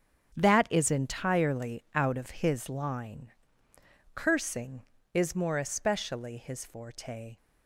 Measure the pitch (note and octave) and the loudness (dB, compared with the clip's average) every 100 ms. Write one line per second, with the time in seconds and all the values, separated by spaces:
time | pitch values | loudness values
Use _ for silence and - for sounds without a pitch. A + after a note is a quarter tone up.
0 | _ _ _ - G3+ G#3 - E3 D3+ C#3+ | _ _ _ 4 6 6 6 2 4 0
1 | C3+ - F#3+ F3+ D3+ C3 B2 A#2 _ D3+ | 0 -2 2 4 4 0 -4 -8 _ 0
2 | C3+ B2+ B2 - E3+ C3 - C3+ C#3+ B2 | 2 0 -6 0 0 0 -4 -6 -4 -6
3 | A2+ G#2 A#2+ _ _ _ _ - _ _ | -8 -14 -16 _ _ _ _ -20 _ _
4 | _ - - E4 - A#2+ B2+ B2+ - _ | _ -2 2 2 0 -8 -8 -14 -16 _
5 | _ E3+ F3 F3+ E3+ D3+ C#3+ - G#3+ G#3 | _ 0 2 0 0 0 -2 -2 0 0
6 | - B2 A#2+ A#2+ - B2+ - A2+ A#2 - | -4 -8 -8 -12 -10 -10 -10 -14 -14 -12
7 | - A2+ A2+ A2+ _ _ | -10 -10 -12 -18 _ _